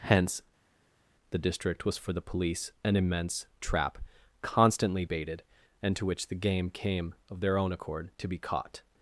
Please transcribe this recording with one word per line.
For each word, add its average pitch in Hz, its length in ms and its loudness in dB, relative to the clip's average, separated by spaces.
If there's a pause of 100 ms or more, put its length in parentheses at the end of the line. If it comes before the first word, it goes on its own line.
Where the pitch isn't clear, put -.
Hence, 92 400 4 (880)
the 95 80 -2
district 87 460 -2
was 101 140 0
for - 140 -6
the 87 100 -4
police 87 500 -4 (120)
an 104 120 4
immense 87 500 0 (140)
trap, 76 380 0 (420)
constantly 107 640 4
baited, 80 400 -4 (380)
and 98 160 2
to 104 80 -2
which 90 240 -2
the 98 60 -4
game 92 360 0
came 90 440 -2 (140)
of 92 120 -10
their 95 160 4
own 95 160 2
accord 82 460 -6
to 104 100 -4
be 87 100 -2
caught. - 440 -6 (180)